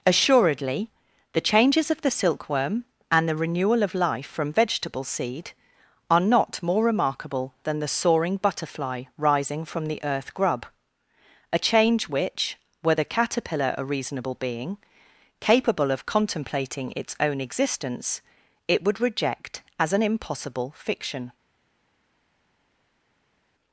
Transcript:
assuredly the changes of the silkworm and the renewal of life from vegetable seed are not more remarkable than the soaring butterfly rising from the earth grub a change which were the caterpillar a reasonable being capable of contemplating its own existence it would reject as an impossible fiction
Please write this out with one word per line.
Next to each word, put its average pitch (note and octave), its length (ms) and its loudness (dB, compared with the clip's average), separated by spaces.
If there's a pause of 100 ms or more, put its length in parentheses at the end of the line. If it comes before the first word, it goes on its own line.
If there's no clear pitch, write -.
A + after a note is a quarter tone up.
assuredly F3+ 840 4 (440)
the E3 80 2
changes C4+ 500 4
of D4+ 100 -2
the C#4+ 80 0
silkworm E3 760 -2 (260)
and E3 180 4
the D#3 60 0
renewal F3+ 480 2
of F#3+ 100 -2
life D3+ 320 0
from D3 260 -4
vegetable F3+ 520 0
seed C3 480 -6 (580)
are E3+ 100 6
not G3+ 440 2
more F#3 200 0
remarkable C#3 720 -2 (100)
than D3+ 160 -2
the D3+ 80 -2
soaring E3+ 500 2
butterfly C#3+ 680 -4 (120)
rising D3 480 2
from D#3+ 220 -6
the D#3 180 -6
earth C#3 300 -4
grub D#3+ 320 0 (880)
a E3+ 60 0
change A3+ 500 2
which - 480 -2 (260)
were D#3+ 120 4
the D#3 100 0
caterpillar E3 720 -2
a C3+ 80 -4
reasonable C3 480 -4
being B2+ 440 -6 (640)
capable G#3 520 2
of C3+ 160 -4
contemplating C#3 880 -2
its - 240 -8
own D3 200 0
existence C3+ 840 -4 (460)
it F3 160 0
would G3+ 160 0
reject G#3+ 640 -2 (180)
as D#3+ 140 2
an G3+ 80 2
impossible D3 720 -4
fiction - 560 -8 (2500)